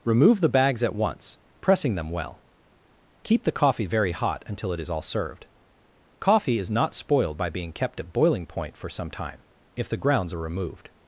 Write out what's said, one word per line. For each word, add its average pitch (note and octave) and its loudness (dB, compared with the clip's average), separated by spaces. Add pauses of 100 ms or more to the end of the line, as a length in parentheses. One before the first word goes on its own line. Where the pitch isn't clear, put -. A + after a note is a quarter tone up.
Remove D3+ 6
the E3 4
bags C3 2
at G#2+ 0
once, - -2 (240)
pressing E3 4
them D#2+ -4
well. E2 -6 (800)
Keep - 2
the - 0
coffee B2+ 2
very F#2+ 0
hot E2+ -4
until G2+ -4
it E2+ -4
is E2 -6
all D#2+ -2
served. - -4 (760)
Coffee G3 2
is G2 -4
not B2 0
spoiled F2+ 0
by F2+ -2
being E2+ -6
kept - -6
at E2 -12
boiling A#2+ 0
point D#2 -8
for - -10
some E2 -8
time, - -10 (320)
if B2 -6
the A2+ -4
grounds F#2+ 0
are E2+ -6
removed. E2 -6 (160)